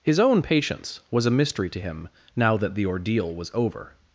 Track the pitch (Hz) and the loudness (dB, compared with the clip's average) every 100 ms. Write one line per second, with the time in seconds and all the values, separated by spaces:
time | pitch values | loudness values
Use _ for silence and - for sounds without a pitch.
0 | - 156 247 226 - 156 143 - - - | 2 4 4 4 2 0 0 -8 -10 -16
1 | _ 120 117 127 147 - 90 90 90 80 | _ 0 2 2 2 -2 -4 -4 -8 -8
2 | 82 _ _ - 113 110 101 98 98 92 | -12 _ _ 0 2 2 0 0 -2 -2
3 | 90 113 85 85 87 117 117 52 - - | -2 -2 -2 -6 -4 -2 -2 -4 -16 -20
4 | _ | _